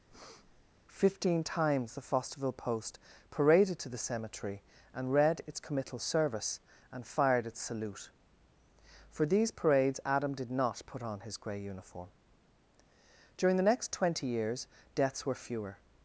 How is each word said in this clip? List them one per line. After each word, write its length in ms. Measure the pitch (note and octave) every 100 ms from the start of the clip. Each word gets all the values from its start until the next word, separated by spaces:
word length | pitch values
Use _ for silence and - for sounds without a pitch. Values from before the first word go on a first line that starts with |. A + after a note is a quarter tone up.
| _ - - - _ - _ _ _
Fifteen 560 | - G3 F#3+ F#3 E3+
times 500 | D#3+ - D#3 C#3 A#2
the 80 | -
Fosterville 540 | - C3 - - C3+ -
Post 420 | - A2+ - - - - _
paraded 480 | - D3 E3+ G3 F3
to 80 | C3
the 100 | A#2+
cemetery 640 | - A#2 A2 - G#2 G2 _ - -
and 180 | - B2+
read 300 | C#3 D3+ E3+ -
its 140 | -
committal 380 | - C#3+ C3+ A#2+
service 640 | - E3 D#3 A2 - - _ - _
and 140 | C3 A#2
fired 400 | - C#3 B2 A2+
its 140 | -
salute. 520 | - A2+ G#2+ F#2+ - _ _ _ _ _ _ _ - - -
For 160 | - D3+
these 260 | G3 A3
parades 480 | - D#3+ C#3 C3+ C3+ -
Adam 280 | C#3 C#3+
did 160 | C3+ A#2+
not 320 | B2+ B2+ - -
put 160 | B2+
on 180 | A#2 G#2
his 160 | A2 -
gray 240 | A2 G#2
uniform. 520 | G2+ F#2+ - F2+ F2+ _ _ _ _ _ _ _ _ _ _ - - -
During 200 | F#3 F#3
the 60 |
next 300 | F#3+ B3+ -
twenty 340 | - F3 D#3+ C3
years 400 | A#2 A2 B2+ - - _
deaths 320 | - C3+ - C#3
were 80 |
fewer. 440 | B2 - A#2 G2+ G2 _ _